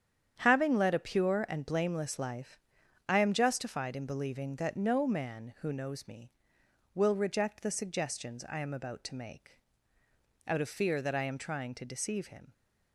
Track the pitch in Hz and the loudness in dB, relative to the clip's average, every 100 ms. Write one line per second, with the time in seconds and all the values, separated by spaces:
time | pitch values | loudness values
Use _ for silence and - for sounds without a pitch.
0 | _ _ _ - 240 262 311 233 190 175 | _ _ _ 0 4 6 6 6 4 4
1 | - 196 185 202 220 151 139 160 175 165 | 2 2 4 2 0 -4 0 0 0 -2
2 | 151 - 127 120 131 - _ _ _ _ | -4 -4 -4 -6 -10 -18 _ _ _ _
3 | - 196 208 202 247 254 240 147 131 135 | 0 4 4 6 4 2 -4 -4 -4 -4
4 | 135 139 139 131 139 135 165 - 208 254 | -4 -4 -4 -4 -6 -4 -4 0 2 2
5 | 285 180 127 113 113 - 160 139 135 139 | 2 0 -2 -8 -14 -6 -4 -4 -4 -8
6 | - 110 117 _ _ _ _ _ _ 175 | -12 -16 -18 _ _ _ _ _ _ 2
7 | 208 196 202 214 208 - 214 - 196 175 | 4 4 2 2 0 0 -4 -2 -2 -2
8 | 151 - 123 120 - 156 143 139 127 120 | -2 -4 -8 -8 -6 -4 -4 -4 -6 -8
9 | - 131 113 - - _ _ _ _ _ | -8 -8 -10 -14 -20 _ _ _ _ _
10 | _ _ _ _ - 160 147 - 196 151 | _ _ _ _ -2 0 0 0 2 2
11 | 139 135 135 131 - 147 123 123 123 127 | 2 0 0 -4 -4 -4 -4 -8 -10 -6
12 | - 214 - - - _ _ _ _ | -2 -2 -4 -12 -20 _ _ _ _